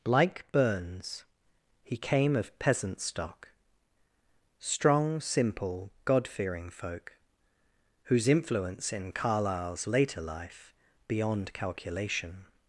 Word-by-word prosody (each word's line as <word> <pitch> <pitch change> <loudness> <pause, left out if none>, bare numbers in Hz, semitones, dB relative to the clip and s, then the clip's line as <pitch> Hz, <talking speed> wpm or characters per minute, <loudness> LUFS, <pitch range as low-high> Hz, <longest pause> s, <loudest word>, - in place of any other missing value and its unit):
Like 155 +9 +4
Burns, 95 -9 0 0.6
he - - -5
came 140 +4 +3
of - - -2
peasant - - +1
stock, - - -6 1.1
strong, 150 +1 +3
simple, 100 -9 -1
God 130 -2 +4
fearing 90 -3 -5
folk, 85 0 -10 0.9
whose 120 -2 +3
influence 115 - +2
in 95 -3 -7
Carlyle's 95 -6 -1
later 125 -4 +2
life 80 +2 -11 0.3
beyond 110 -3 -1
calculation. 95 0 -4
105 Hz, 95 wpm, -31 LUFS, 90-135 Hz, 1.1 s, Like